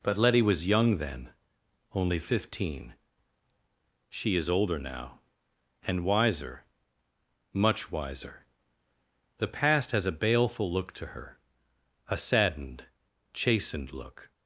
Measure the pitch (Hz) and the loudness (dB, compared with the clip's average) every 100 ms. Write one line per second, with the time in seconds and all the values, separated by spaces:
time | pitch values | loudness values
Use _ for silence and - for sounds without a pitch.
0 | 101 98 120 120 107 85 90 104 117 90 | 0 4 6 6 4 2 4 4 4 2
1 | 73 69 62 _ _ _ _ _ _ 98 | -2 -8 -12 _ _ _ _ _ _ -2
2 | 90 87 - 117 - - 87 69 57 - | 0 0 0 -2 -2 -6 -4 -6 -12 -20
3 | _ _ _ _ _ _ _ _ _ _ | _ _ _ _ _ _ _ _ _ _
4 | _ - 117 87 80 90 101 78 67 64 | _ -4 0 0 2 0 0 -2 -6 -8
5 | 62 - _ _ _ _ _ _ - 92 | -12 -16 _ _ _ _ _ _ -4 -2
6 | 87 104 117 78 65 64 _ _ _ _ | 2 4 2 0 -8 -14 _ _ _ _
7 | _ _ _ _ _ 98 107 104 - 80 | _ _ _ _ _ 2 2 2 -4 -6
8 | 69 69 - - _ _ _ _ _ _ | -6 -8 -12 -16 _ _ _ _ _ _
9 | _ _ _ _ 107 - 147 151 - 110 | _ _ _ _ -6 0 2 2 2 0
10 | 90 80 110 120 120 - 95 90 92 - | -2 0 2 4 2 0 -2 -2 -4 -10
11 | 82 62 - - _ _ _ _ _ _ | -12 -12 -16 -20 _ _ _ _ _ _
12 | - 101 - 120 98 71 67 64 - _ | -6 -4 2 4 4 0 -10 -12 -18 _
13 | _ _ _ - - 110 - 76 65 67 | _ _ _ -4 0 0 0 -6 -8 -10
14 | - - - _ | -12 -18 -20 _